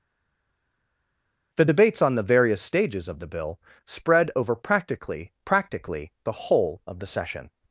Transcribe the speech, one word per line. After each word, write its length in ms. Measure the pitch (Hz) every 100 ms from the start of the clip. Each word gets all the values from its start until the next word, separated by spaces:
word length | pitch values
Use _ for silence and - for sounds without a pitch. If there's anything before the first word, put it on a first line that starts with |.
| _ _ _ _ _ _ _ _ _ _ _ _ _ _ _ -
The 100 |
debates 360 | 156 156 220 -
on 140 | 143
the 80 | 123
various 400 | 101 123 120 101
stages 460 | - 175 202 101 85
of 100 | 76
the 80 | 82
Bill 340 | 85 78 85 _ _
spread 460 | - - - 165 170 -
over 180 | 113
practically 800 | 113 - 202 - 120 - 78 90 _ -
practically 680 | 190 190 90 - 78 76 _
the 80 | -
whole 480 | 110 - 151 87 90
of 140 | - 90
the 80 | 95
session. 440 | - 85 73 65 _ _